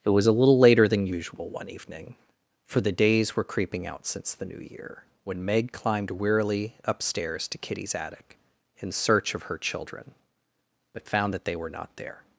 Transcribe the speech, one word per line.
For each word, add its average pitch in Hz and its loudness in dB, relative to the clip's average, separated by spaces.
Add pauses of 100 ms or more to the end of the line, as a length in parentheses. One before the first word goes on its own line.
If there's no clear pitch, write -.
It 107 2
was 101 6
a 110 8
little 131 6
later 120 8
than 101 2
usual 87 -8
one - -12
evening, 82 -16 (500)
for - -2
the 101 0
days 110 2
were 104 -2
creeping 90 -4
out 78 -10
since - -6
the - -10
new - -12
year, - -16 (200)
when 92 -6
Meg 113 0
climbed 107 -2
wearily 104 0 (120)
upstairs 82 -4
to - -10
Kitty's 98 -8
attic, 82 -10 (400)
in 98 -8
search - 2
of 87 -8
her 80 -8
children, - -10 (760)
but - -14
found 104 0
that 90 -6
they 85 -4
were 82 -8
not 85 -12
there. - -14 (140)